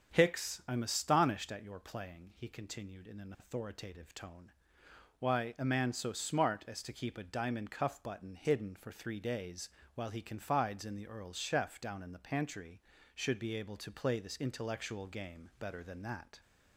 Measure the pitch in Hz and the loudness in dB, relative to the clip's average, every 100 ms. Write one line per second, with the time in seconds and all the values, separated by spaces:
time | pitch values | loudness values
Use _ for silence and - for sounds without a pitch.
0 | _ - 175 - - - - 123 113 - | _ 8 8 8 -4 -6 -2 0 2 0
1 | - 147 156 101 - 101 101 95 - 117 | 6 8 8 4 -4 -6 -8 -10 -8 -6
2 | 92 85 92 - 117 - 101 - 98 95 | -6 -10 -16 -10 -10 -8 -8 -8 -8 -10
3 | 95 104 98 95 - 123 107 98 104 87 | -10 -8 -8 -10 -4 -4 -4 -8 -10 -12
4 | 82 - 95 87 87 _ _ _ - - | -14 -12 -12 -12 -18 _ _ _ -20 -20
5 | - _ 127 127 117 120 131 131 127 120 | -20 _ 4 4 2 0 4 4 4 2
6 | 120 107 - 156 139 104 - 107 - - | -2 -2 0 6 6 4 -4 -8 -8 -4
7 | 120 110 92 120 120 117 104 - 143 - | -4 -4 -4 0 0 0 -4 2 2 2
8 | - 98 95 92 - 131 101 92 107 - | -8 -6 -8 0 4 4 2 -6 -12 -6
9 | 117 104 120 120 92 90 - - - - | -4 -2 0 -2 -4 -8 -10 -12 -12 -4
10 | 113 113 - 107 - 143 113 101 107 101 | -2 -4 -6 -8 4 4 4 0 -4 -6
11 | 98 110 92 90 - 151 101 - 113 98 | -6 -8 -6 -6 2 2 2 -4 -6 -4
12 | 90 90 - 139 151 104 82 92 _ - | -6 -10 -2 0 0 -4 -10 -16 _ -20
13 | - - - 113 113 110 107 104 - - | -18 -4 0 0 0 -2 -4 -8 -10 0
14 | 135 117 95 - 131 - 113 110 - 104 | 2 2 0 -2 -2 -2 -2 -2 -4 -4
15 | 95 104 92 85 85 - 101 87 85 90 | -4 -6 -8 -10 -16 -8 -6 -6 -8 -6
16 | 107 104 - - _ _ _ | -4 -6 -8 -20 _ _ _